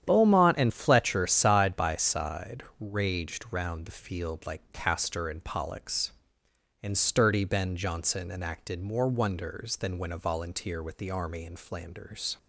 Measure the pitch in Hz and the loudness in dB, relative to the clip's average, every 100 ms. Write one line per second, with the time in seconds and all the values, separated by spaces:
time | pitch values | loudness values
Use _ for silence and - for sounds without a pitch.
0 | - 208 220 196 175 160 120 - - 123 | 4 6 8 8 8 6 2 2 6 6
1 | - 98 90 - 110 104 98 90 85 80 | 6 -2 2 4 6 6 4 2 -2 0
2 | - 80 78 78 101 127 - _ 104 104 | -2 0 -2 -6 -10 -12 -16 _ -6 -2
3 | 101 90 82 - - 90 87 82 82 - | 0 0 -4 -10 -6 -4 -4 -6 -8 -14
4 | - 90 82 80 - 80 _ - - 85 | -8 -4 -4 -6 -8 -10 _ -4 -2 0
5 | - 90 82 80 - - 76 95 - - | -2 -4 -6 -8 -6 -6 -4 -8 -8 -6
6 | - - _ _ _ _ _ _ 104 101 | -6 -8 _ _ _ _ _ _ -4 0
7 | - - 110 101 98 101 92 90 92 85 | 2 4 4 4 2 0 0 -2 -4 -2
8 | - 98 90 92 85 82 - 87 98 113 | -2 -4 -6 -6 -6 -8 -8 -8 -4 -2
9 | 131 120 107 87 82 - 117 - 98 90 | 0 2 0 -2 -6 -8 -8 -4 -4 -4
10 | 87 87 87 82 87 - 95 82 80 - | -4 -4 -2 -2 -4 -6 -6 -6 -6 -8
11 | 95 95 82 82 82 87 - 90 82 - | -6 -4 -4 -6 -10 -14 -10 -10 -8 -14
12 | - 104 - - | -14 -8 -8 -8